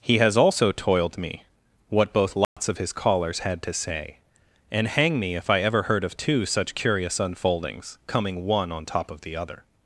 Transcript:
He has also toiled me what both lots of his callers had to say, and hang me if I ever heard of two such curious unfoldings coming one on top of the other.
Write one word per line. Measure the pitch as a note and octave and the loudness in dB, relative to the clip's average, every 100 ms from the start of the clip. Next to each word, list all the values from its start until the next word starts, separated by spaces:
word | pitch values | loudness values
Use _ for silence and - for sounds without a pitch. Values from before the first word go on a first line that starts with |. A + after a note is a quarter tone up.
He | - A#2 | 4 4
has | A2 | 6
also | G#2 E3+ - G#2+ | 6 4 6 2
toiled | - - F#2 E2+ - | 2 2 2 2 -4
me | E2+ - _ _ _ _ _ | -8 -10 _ _ _ _ _
what | G#2+ G#2 | 0 2
both | A2 G2 | 2 2
lots | G2 G2+ - - | 2 -2 0 -6
of | F#2 | -4
his | F#2 | -6
callers | - A2+ F#2+ E2+ - | -2 0 2 0 -4
had | F#2+ F2 | -4 -4
to | - | -6
say, | E2+ - D#2 D2+ - _ _ _ _ _ | -6 -6 -6 -8 -16 _ _ _ _ _
and | G#2+ A2 | -2 0
hang | - D#3+ D3 | 2 2 2
me | F#2+ | -2
if | F2 - | -2 0
I | G2 | 2
ever | G2+ A2+ | 4 2
heard | - G#2 | 2 0
of | F2+ - | 0 -4
two | - C#3+ F#2+ | 0 0 0
such | - F#2 | -2 -2
curious | - A#2+ G2+ F2 - | -2 0 0 -2 -2
unfoldings | F#2+ F2+ F#2 F2 D#2+ G#1+ - - - | -4 0 0 0 -4 -10 -16 -18 -4
coming | A#2+ G2+ F2+ | -2 -2 -4
one | F#2 G#2+ F2+ | 0 0 0
on | E2 | -6
top | D#2 E2+ E2+ | -4 -4 -4
of | D#2 | -12
the | D#2+ | -10
other. | D#2+ E2+ - _ _ | -8 -8 -12 _ _